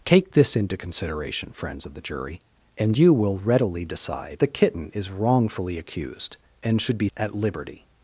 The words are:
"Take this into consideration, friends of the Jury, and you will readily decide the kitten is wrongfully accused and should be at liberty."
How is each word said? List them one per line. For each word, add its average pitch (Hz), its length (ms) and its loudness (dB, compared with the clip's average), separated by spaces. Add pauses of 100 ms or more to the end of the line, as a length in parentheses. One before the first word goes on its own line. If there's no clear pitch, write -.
"Take 185 260 4
this - 240 4
into 98 220 0
consideration, 78 720 -6
friends 69 340 -8
of 73 80 -12
the 78 80 -12
Jury, 71 400 -8 (360)
and 110 200 2
you 165 160 8
will 104 240 2
readily 98 480 2
decide - 540 -6
the 139 80 4
kitten 82 460 -2
is 95 180 -6
wrongfully 104 680 0
accused - 600 -10 (240)
and 113 180 2
should 113 180 0
be 104 180 0
at 104 180 -4
liberty." 92 520 -6 (180)